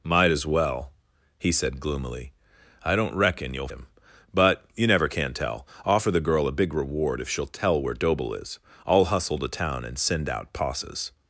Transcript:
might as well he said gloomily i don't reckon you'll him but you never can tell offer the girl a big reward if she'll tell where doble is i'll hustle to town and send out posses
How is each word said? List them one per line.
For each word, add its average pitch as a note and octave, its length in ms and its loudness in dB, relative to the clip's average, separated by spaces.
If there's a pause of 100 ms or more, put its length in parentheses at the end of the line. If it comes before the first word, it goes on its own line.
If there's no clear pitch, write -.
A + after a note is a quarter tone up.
might E2+ 280 4
as C#2+ 140 0
well D2 460 0 (460)
he F2 140 0
said C2+ 280 -2
gloomily C2 540 -6 (500)
i F2+ 120 0
don't G#2 200 0
reckon F2+ 380 0
you'll C2 140 -4
him B1 200 -14 (460)
but F#2 300 6 (120)
you A2+ 100 2
never F2+ 220 4
can C#2 260 -4
tell A#1 320 -6 (180)
offer G#2 280 2
the E2+ 80 2
girl D2+ 280 2
a C2+ 40 -2
big E2 200 0
reward C#2+ 480 -2
if B1+ 80 -8
she'll D2 180 -4
tell E2+ 340 0
where C2+ 140 -4
doble C2 400 0
is - 280 -10 (260)
i'll F#2 200 6
hustle F2 340 0
to C#2 80 -2
town C2+ 380 -4
and B1 120 -10
send D#2 320 -2
out G#1+ 240 -8
posses - 580 -6 (180)